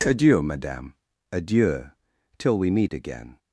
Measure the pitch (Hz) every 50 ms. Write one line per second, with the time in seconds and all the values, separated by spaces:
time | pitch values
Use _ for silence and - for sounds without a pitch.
0 | - 135 135 110 147 156 127 82 73 76 73 69 - 71 67 64 65 69 _ _
1 | _ _ _ _ _ _ - 90 82 92 110 117 113 90 71 65 64 71 _ _
2 | _ _ _ _ _ _ _ _ - 139 113 98 95 90 95 110 104 - - 69
3 | - 73 64 58 58 60 64 _ _ _